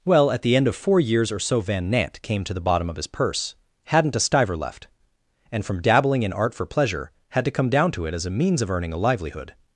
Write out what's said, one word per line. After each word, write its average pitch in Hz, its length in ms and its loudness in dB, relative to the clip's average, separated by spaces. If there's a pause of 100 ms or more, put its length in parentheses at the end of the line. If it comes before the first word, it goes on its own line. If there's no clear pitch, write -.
"Well, 156 280 4
at 120 100 -4
the 120 140 2
end 135 120 4
of 107 80 0
four 196 240 2
years 113 320 2
or 107 60 -4
so 123 240 0
Van 92 300 -2
Nant 113 320 -2
came 104 220 -4
to 92 100 -6
the 92 40 -6
bottom 85 300 0
of 82 60 -8
his 73 100 -8
purse - 480 -4 (320)
hadn't 156 300 2
a 117 40 0
stiver 104 380 0
left; 67 300 -10 (640)
and 107 120 -4
from 95 160 -6
dabbling 123 440 4
in 95 100 -2
art 110 220 -2
for 90 100 -6
pleasure, 95 460 -4 (180)
had 127 160 -2
to 135 60 -2
come 131 180 0
down 147 220 2
to 85 160 -6
it 78 80 -4
as 85 100 -6
a 90 60 -4
means 147 320 0
of 95 80 -4
earning 85 220 -2
a 80 40 -6
livelihood. 87 560 -4 (220)